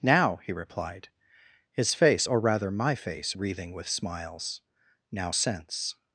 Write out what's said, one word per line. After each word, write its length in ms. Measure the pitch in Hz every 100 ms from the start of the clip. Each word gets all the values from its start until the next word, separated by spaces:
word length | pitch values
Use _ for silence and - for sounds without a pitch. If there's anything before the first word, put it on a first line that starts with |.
"'Now,' 380 | 131 160 143 92
he 80 | -
replied, 560 | 85 85 - 85 92 - _ _ _ _ _ _
his 220 | - 123
face, 340 | - 156 98 -
or 140 | 120
rather 300 | 110 107 101
my 240 | 101 131
face, 420 | 135 - 78 -
wreathing 380 | 95 101 92 87
with 160 | 90 82
smiles, 760 | - 92 85 82 82 - - _ _ _ _ _
'now 200 | 98 90
sense. 680 | - - 87 80 - - - _